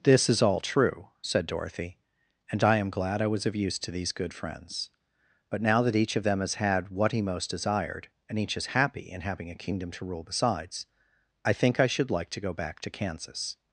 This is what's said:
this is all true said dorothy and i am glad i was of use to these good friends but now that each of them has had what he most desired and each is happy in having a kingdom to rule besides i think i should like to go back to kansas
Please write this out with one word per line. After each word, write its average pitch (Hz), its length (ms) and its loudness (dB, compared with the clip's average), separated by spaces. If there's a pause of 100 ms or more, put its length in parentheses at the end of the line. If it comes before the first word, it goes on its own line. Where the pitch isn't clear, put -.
this 135 260 8
is 117 120 4
all 98 180 6
true - 500 0 (120)
said 92 240 0
dorothy 85 540 -6 (520)
and 107 120 2
i 110 140 6
am 101 120 0
glad 95 320 -2
i 110 60 2
was 107 180 -2
of 104 100 0
use 98 220 0
to - 140 -8
these 90 200 -4
good 87 220 -6
friends - 560 -8 (580)
but 104 140 -4
now 113 220 4
that 120 120 2
each 110 200 2
of 101 100 0
them 101 160 2
has 95 160 -2
had 95 340 0
what 95 220 2
he 117 100 0
most 92 300 -4
desired 92 560 -2 (220)
and 107 100 -2
each 101 180 -2
is - 100 -6
happy 104 440 0
in 90 120 -10
having 87 280 -6
a 82 60 -12
kingdom 92 360 -4
to - 120 -10
rule 87 180 -8
besides 87 640 -2 (580)
i 110 80 4
think 123 280 4
i 131 60 6
should 123 240 -2
like 85 200 -2
to 95 100 -10
go 98 120 -4
back 82 280 -6
to 101 100 -8
kansas - 680 -8 (160)